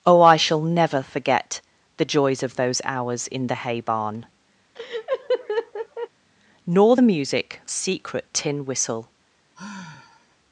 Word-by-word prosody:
Oh, 175 0 +8
I 165 -1 +11
shall 160 0 +2
never 160 -4 +1
forget - - -2 0.4
the - - +1
joys 135 -2 +1
of 135 -1 -5
those 125 -1 0
hours 120 -2 -4
in 130 -1 -5
the 125 - -3
hay 115 -1 -5
barn, 110 0 -4 2.4
nor 200 +7 +6
the 260 - +4
music 165 - +1
secret - - -4
tin 145 -2 -2
whistle! 120 -3 -3
135 Hz, 115 wpm, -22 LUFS, 120-165 Hz, 2.4 s, I